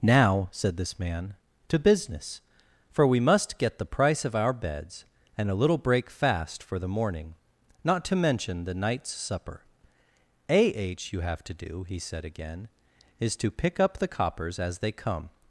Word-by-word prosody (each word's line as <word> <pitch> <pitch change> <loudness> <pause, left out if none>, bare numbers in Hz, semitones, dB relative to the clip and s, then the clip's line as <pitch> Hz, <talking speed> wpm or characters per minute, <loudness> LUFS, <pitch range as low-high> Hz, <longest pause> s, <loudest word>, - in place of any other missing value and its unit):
"Now," 110 -6 +6
said 95 -3 -2
this 90 -1 -4
man, 90 +3 -6 0.3
"to 165 - +3
business; 175 - +2 0.5
for 150 - +5
we 125 -2 +5
must 205 +11 +4
get 120 -4 0
the - - -5
price 145 +2 +3
of 135 - -3
our 110 +4 +2
beds 85 - -8 0.3
and 105 -1 -1
a 95 - 0
little 150 - +4
break 125 -3 +2
fast - - -1
for 95 - -5
the 95 - -6
morning, 90 -6 -3 0.5
not 180 +1 +2
to 190 - +1
mention 120 - 0
the 95 - -5
night's 105 +7 -2
supper. - - -7 0.9
A - - +7
H 95 -3 -6
you 95 - -3
have 85 -1 -5
to - - -10
do," 90 +3 -10
he 95 -1 -7
said 80 -1 -8
again, 80 +6 -11 0.5
"is 115 -2 0
to 110 - -1
pick 170 - -2
up 190 0 +3
the 190 - +1
coppers 85 - -3
as 90 0 -4
they 110 +1 -1
come." - - -6
105 Hz, 180 wpm, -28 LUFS, 90-135 Hz, 0.9 s, A